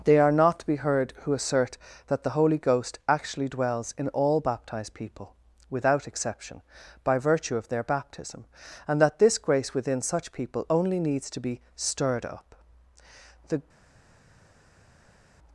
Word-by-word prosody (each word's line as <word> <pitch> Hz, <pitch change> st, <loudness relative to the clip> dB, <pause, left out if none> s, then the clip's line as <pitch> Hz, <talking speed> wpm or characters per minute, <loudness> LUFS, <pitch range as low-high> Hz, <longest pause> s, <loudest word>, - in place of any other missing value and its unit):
They 150 Hz, 0 st, +8 dB
are 145 Hz, 0 st, +7 dB
not 165 Hz, +3 st, +5 dB
to -, -, -15 dB
be 155 Hz, -2 st, 0 dB
heard 135 Hz, -2 st, 0 dB
who 145 Hz, -, 0 dB
assert 130 Hz, -2 st, 0 dB, 0.3 s
that 140 Hz, -, -2 dB
the -, -, -1 dB
Holy 155 Hz, 0 st, +3 dB
Ghost 125 Hz, -4 st, 0 dB
actually 140 Hz, -2 st, 0 dB
dwells 125 Hz, -4 st, -3 dB
in 140 Hz, -2 st, -3 dB
all 145 Hz, +3 st, +2 dB
baptized 115 Hz, -5 st, -5 dB
people, 110 Hz, -1 st, -14 dB, 0.3 s
without 135 Hz, +2 st, +1 dB
exception, -, -, -7 dB, 0.4 s
by 130 Hz, -1 st, +3 dB
virtue 155 Hz, -1 st, +1 dB
of 115 Hz, -1 st, -5 dB
their 120 Hz, -1 st, -3 dB
baptism, 140 Hz, +1 st, -6 dB, 0.4 s
and 150 Hz, +1 st, +1 dB
that 150 Hz, 0 st, +5 dB
this 220 Hz, +1 st, +7 dB
grace 135 Hz, 0 st, 0 dB
within 130 Hz, -1 st, -1 dB
such 170 Hz, +6 st, -2 dB
people 125 Hz, -2 st, -6 dB
only 180 Hz, +3 st, +2 dB
needs 145 Hz, -5 st, -2 dB
to -, -, -8 dB
be 125 Hz, 0 st, -6 dB
"stirred 130 Hz, -6 st, -1 dB
up." -, -, -15 dB, 0.9 s
The -, -, -3 dB
140 Hz, 150 wpm, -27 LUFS, 125-150 Hz, 0.9 s, They